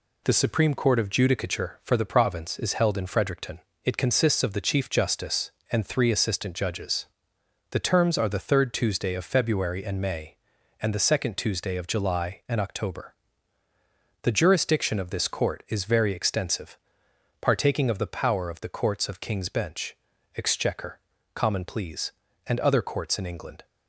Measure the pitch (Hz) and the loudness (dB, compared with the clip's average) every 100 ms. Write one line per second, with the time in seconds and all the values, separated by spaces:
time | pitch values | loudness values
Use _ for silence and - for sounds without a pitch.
0 | _ _ - 117 127 - 156 139 139 120 | _ _ 0 2 0 2 2 4 2 2
1 | 101 - 127 131 - - 92 - - 117 | 2 2 2 2 -2 -4 -6 -8 0 0
2 | 107 127 110 87 80 - 110 - 110 98 | 4 4 4 0 -8 -6 -4 2 2 2
3 | 92 - 98 87 - 87 _ _ - - | 0 0 0 -4 -8 -12 _ _ -4 0
4 | 127 - 156 - 117 101 - 139 - - | 0 4 2 2 0 0 0 0 2 0
5 | 95 - 82 - - _ _ 117 101 - | 0 -2 -2 -4 -6 _ _ -2 0 2
6 | 120 110 - 104 101 87 95 87 80 - | 4 4 0 -2 -6 -2 -4 -4 -6 -6
7 | - _ _ _ _ _ _ 113 - 180 | -6 _ _ _ _ _ _ -4 2 4
8 | 175 - 110 101 - 139 131 - 113 98 | 4 2 0 -2 2 2 4 0 -2 0
9 | 95 92 - 131 117 101 90 92 98 98 | -2 -4 0 0 2 0 0 -2 -4 -2
10 | 95 82 78 _ _ _ _ _ 110 101 | -2 -4 -8 _ _ _ _ _ -2 0
11 | - 151 123 98 110 95 95 90 87 110 | 2 2 0 -2 -2 -2 -4 -4 -2 0
12 | 98 87 87 - - 113 98 - 101 85 | 0 0 -2 -8 -4 -2 -2 -2 -6 -6
13 | - _ _ _ _ _ _ _ _ _ | -14 _ _ _ _ _ _ _ _ _
14 | _ _ - 107 170 190 - 156 - 104 | _ _ -2 4 4 4 2 0 0 -2
15 | 90 90 - - 110 78 - 107 95 117 | -2 -4 -4 0 -2 -2 -6 -6 0 2
16 | 107 90 - 110 92 - 78 - _ _ | 2 0 -2 -2 -2 -4 -6 -18 _ _
17 | _ _ _ _ - 110 143 139 131 101 | _ _ _ _ 0 4 2 2 0 0
18 | 107 - 127 101 87 82 - - 113 101 | -4 0 0 0 -2 -6 -10 -2 -2 0
19 | - - - 101 90 120 90 - - - | -6 -6 -4 -4 -2 -4 -4 -8 -12 -14
20 | _ _ _ - - - 107 - - - | _ _ _ -6 -4 0 -2 -2 -12 -12
21 | _ _ _ - 113 98 90 113 90 78 | _ _ _ -2 0 0 -4 -6 -6 -6
22 | - _ _ _ - 120 147 127 - 98 | -8 _ _ _ -4 2 4 2 0 -6
23 | 82 - 92 87 78 71 - _ | -4 -4 -4 -6 -10 -16 -20 _